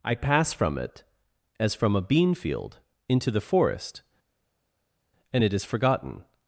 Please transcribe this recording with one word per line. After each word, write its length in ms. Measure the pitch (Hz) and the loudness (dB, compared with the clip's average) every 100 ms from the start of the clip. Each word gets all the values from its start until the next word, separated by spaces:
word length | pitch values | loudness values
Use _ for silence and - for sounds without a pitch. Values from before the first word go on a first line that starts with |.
I 120 | 113 | -4
pass 360 | 117 139 147 160 | -2 2 2 2
from 260 | - 87 67 | 0 -2 -2
it 240 | 64 - _ _ _ _ _ _ | -8 -10 _ _ _ _ _ _
as 160 | 110 | -2
from 200 | - 110 | 0 0
a 60 | 98 | 0
bean 320 | 92 147 180 | 2 2 2
field 480 | 175 80 60 50 - _ _ - | 0 -2 -6 -8 -16 _ _ 0
into 220 | 127 123 | 0 2
the 100 | 104 | -2
forest, 600 | - 190 107 - - - _ _ _ _ _ _ _ _ _ _ _ _ _ | 0 2 2 -2 -10 -18 _ _ _ _ _ _ _ _ _ _ _ _ _
and 120 | 127 | 0
it 100 | 107 | 2
is 120 | 98 | 0
forgotten. 600 | - 113 127 135 67 52 - _ | -4 -2 0 0 -6 -14 -20 _